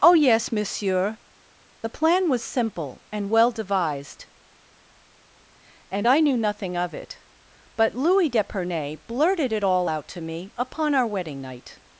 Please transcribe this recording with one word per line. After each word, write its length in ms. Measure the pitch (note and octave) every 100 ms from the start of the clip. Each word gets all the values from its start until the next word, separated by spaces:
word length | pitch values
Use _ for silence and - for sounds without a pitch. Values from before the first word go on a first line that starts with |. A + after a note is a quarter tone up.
"Oh, 100 | D#4
yes, 380 | F4 C#4+ A3+ -
monsieur, 680 | G#3 G#3 - G3 F#3 G3 A3 _ _ _ _ _ _
the 80 | A3+
plan 380 | - D#4+ F4+ F4+
was 140 | B3
simple 600 | - C4 A3+ F3 C#3+ G#2+ _
and 180 | G#3 G3+
well 220 | A3 A#3
devised. 720 | A3 F#3+ G3 E3 C#3+ C#3+ - - _ _ _ _ _ _ _ _ _ _ _ _ _ - - _
And 200 | G3 A3+
I 160 | D4
knew 160 | D4+ B3
nothing 400 | G#3+ G#3 F#3 F3+
of 160 | F3+
it. 280 | D3+ - - _ _ _ - _ -
But 180 | A3
Louis 360 | A#3+ D4+ F#4+ D#4+
d'Epernay 680 | A3+ G3 G3+ F3+ E3+ C#3+ D#3 -
blurted 460 | A#3+ E4 F4+ C4
it 120 | G#3+
all 260 | G3 F#3 F3
out 200 | D#3 -
to 120 | F3+
me 320 | D#3+ E3 F#3+ -
upon 360 | B3+ - D4+
our 140 | C#4+ A#3
wedding 320 | G3+ E3 C#3
night. 400 | C3 B2+ - - _